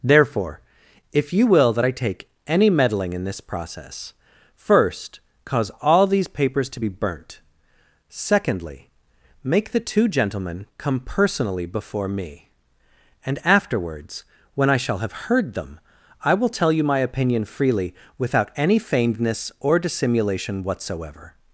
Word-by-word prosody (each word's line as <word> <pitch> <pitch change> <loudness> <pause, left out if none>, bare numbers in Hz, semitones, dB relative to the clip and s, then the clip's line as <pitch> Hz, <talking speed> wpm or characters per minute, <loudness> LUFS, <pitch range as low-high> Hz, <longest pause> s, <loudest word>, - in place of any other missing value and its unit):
Therefore, 125 - +4 0.5
if 145 +1 0
you 220 +6 +5
will 175 - +6
that 120 +2 +1
I 130 - +3
take 125 -7 -5 0.2
any 195 +8 +5
meddling 105 - +2
in 90 +1 -6
this 95 - -6
process, - - -10 0.4
first - - +2 0.2
cause - - -1
all 170 +6 +6
these 195 -1 +1
papers 135 -2 -1
to 125 -2 -12
be 110 -2 -2
burnt; 95 -4 -7 0.7
secondly, 90 - -2 0.5
make 200 +11 0
the 235 - +2
two 220 0 +2
gentlemen 100 - -2
come 135 -3 -2
personally 125 - -1
before 100 +2 -5
me, 95 -7 -8 0.7
and 135 +1 -3
afterwards, 115 - +1 0.3
when 140 0 +2
I 140 - +5
shall 130 +2 -2
have 115 - -6
heard 240 -4 -1
them, 75 -2 -9 0.4
I - - +4
will 240 +4 +1
tell 165 -5 +2
you 155 -1 +1
my 140 -2 +2
opinion 125 -3 0
freely 105 -7 -1 0.2
without 120 -4 0
any 200 +10 +3
feignedness 115 - -1
or 150 +6 +3
dissimulation 110 - -1
whatsoever. 80 -5 -8
125 Hz, 140 wpm, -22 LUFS, 95-155 Hz, 0.7 s, will